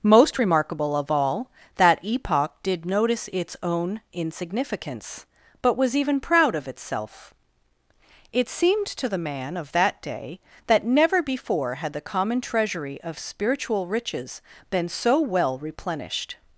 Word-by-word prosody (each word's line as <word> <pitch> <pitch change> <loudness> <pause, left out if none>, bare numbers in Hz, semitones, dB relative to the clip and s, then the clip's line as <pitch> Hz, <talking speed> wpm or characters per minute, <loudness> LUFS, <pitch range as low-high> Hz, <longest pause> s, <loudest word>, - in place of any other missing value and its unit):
Most 225 +7 +8
remarkable 155 - +1
of 145 +1 -2
all, 145 - 0 0.2
that 175 -3 +7
epoch 170 - 0
did 185 -3 -2
notice 220 +5 +1
its 180 -2 -4
own 175 +5 -2
insignificance, 180 - -6 0.4
but 245 -1 +3
was 260 0 +2
even 285 -1 +2
proud 330 -3 +5
of 140 -4 -5
itself. 105 -4 -8 1.0
It 250 +1 +1
seemed 395 +4 +2
to 255 - -3
the 190 -4 -2
man 145 0 -5
of 155 -4 -8
that 180 +4 +3
day 170 +4 -9 0.3
that 220 -2 +5
never 315 +9 +5
before 210 - -2
had 150 +1 -6
the 150 - -6
common 205 +8 -1
treasury 185 - -2
of 165 -2 -9
spiritual 215 -4 -2
riches 215 - -4 0.3
been 180 -3 0
so 240 - +2
well 180 - +1
replenished. 155 +2 -6
185 Hz, 140 wpm, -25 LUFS, 155-245 Hz, 1.0 s, Most